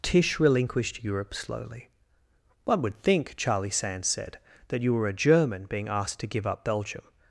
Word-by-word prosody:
Tish 175 -2 +3
relinquished 125 -5 +2
Europe 100 -2 -4
slowly. - - -9 0.7
"One - - +2
would 110 +1 -4
think," 185 -8 +3
Charlie 100 0 0
Sands 95 -2 -1
said, - - -2 0.3
"that 125 - -2
you 125 -1 +2
were 110 -2 0
a 100 - -2
German 120 - +4
being 105 +1 -5
asked 100 -2 -3
to 115 - -5
give 105 -1 -4
up 100 - -4
Belgium." 105 -2 -3
110 Hz, 175 wpm, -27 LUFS, 100-125 Hz, 0.7 s, German